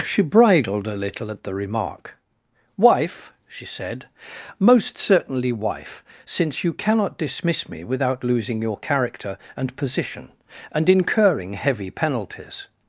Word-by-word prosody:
She - - +2
bridled 155 - +5
a 105 - -4
little 100 +2 -6
at 110 - -10
the 95 - -7
remark. 100 +3 -5 0.6
'Wife,' - - +3 0.2
she - - -13
said, - - -8 0.5
'most 240 +2 +5
certainly 130 -10 +2
wife, 110 -2 -6 0.2
since 160 -5 -2
you 170 -2 0
cannot 215 0 0
dismiss 170 +1 -2
me - - -10
without 130 0 -2
losing 120 -2 -1
your 110 -2 -3
character 125 -8 -2 0.2
and 130 0 -5
position, 135 -3 -5 0.4
and 155 +3 0
incurring 185 - +4
heavy 100 -3 -2
penalties. 130 - -5
130 Hz, 130 wpm, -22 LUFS, 110-170 Hz, 0.6 s, bridled